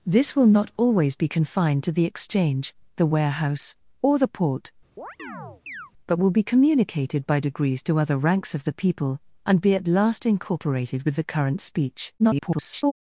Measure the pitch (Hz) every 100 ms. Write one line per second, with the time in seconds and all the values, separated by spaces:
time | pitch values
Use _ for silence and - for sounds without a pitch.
0 | - 202 285 285 233 208 208 - 240 208
1 | 143 - 156 165 151 - 165 143 175 160
2 | 165 - - 202 160 135 135 - - -
3 | 160 156 147 143 147 147 - - - _
4 | 269 285 262 - 160 127 - - _ -
5 | 466 719 988 - - - - 1077 1077 -
6 | - 170 190 202 202 254 285 294 208 151
7 | 135 147 - 147 143 139 139 131 - 156
8 | 147 139 151 190 - 147 - - 190 -
9 | 139 139 - - - 190 196 190 175 180
10 | 214 220 233 202 - 170 151 131 123 131
11 | 147 147 156 156 139 143 - - 131 -
12 | - _ 220 143 - 156 - - 285 -